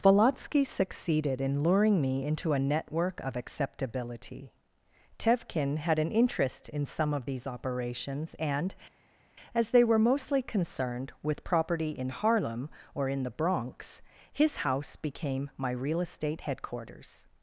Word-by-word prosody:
Volodsky 245 +8 +6
succeeded 155 - +1
in 135 +1 0
luring 195 +3 +5
me 135 0 0
into 155 +1 0
a 140 - +2
network 160 +6 0
of 135 -1 -5
acceptability 125 -2 -4 0.7
Tevkin 160 - +1
had 155 0 +1
an 155 +1 +1
interest 230 - +1
in 145 -1 -3
some 150 0 +1
of 140 -4 -3
these 130 -3 -5
operations, 125 +3 -4
and, 155 +4 -1 0.8
as 230 -1 +2
they 245 -1 +9
were 225 -1 +5
mostly 265 +4 +3
concerned 135 - -3
with 150 0 -2
property 165 -2 +1
in 130 -4 -5
Harlem 150 - 0 0.3
or 135 -1 0
in 135 -1 -1
the 125 - -3
Bronx, 155 -7 -1 0.3
his 305 0 +4
house 140 -2 -1
became 140 -2 -4
my 130 -2 -1
real 145 +7 -1
estate 155 -2 -2
headquarters. 120 -4 -8
150 Hz, 140 wpm, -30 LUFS, 135-180 Hz, 0.8 s, they